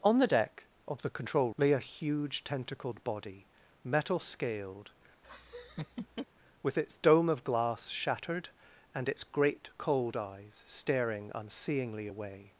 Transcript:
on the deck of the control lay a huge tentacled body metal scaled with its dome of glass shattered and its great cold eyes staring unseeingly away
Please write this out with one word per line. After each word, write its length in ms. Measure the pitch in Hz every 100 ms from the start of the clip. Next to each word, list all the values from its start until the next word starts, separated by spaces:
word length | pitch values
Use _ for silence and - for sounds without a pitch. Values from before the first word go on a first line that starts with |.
on 140 | 202 240
the 100 | 247
deck 360 | 123 - - - _ -
of 160 | 143
the 80 | 135
control 400 | - 127 151 123 107
lay 160 | 143
a 80 | 139
huge 640 | - - 151 147 147 -
tentacled 580 | - 139 120 135 131 110 -
body 420 | 104 101 98 - _ _ _ 127
metal 340 | 147 - 180
scaled 720 | - - 123 107 98 98 104 _ - _ - - - 480 494 - 151 - - - - _ - _
with 160 | 139 160
its 200 | 151 -
dome 300 | 165 160 170
of 140 | 139
glass 460 | - 120 117 110 -
shattered 640 | - - 123 - 170 - _ - - _
and 140 | 139 127
its 160 | -
great 460 | - - 147 - - -
cold 400 | - 135 120 117
eyes 460 | 101 98 104 -
staring 680 | - - - 135 117 107 104
unseeingly 760 | 113 107 - - 139 123 107 104
away 420 | 101 104 98 101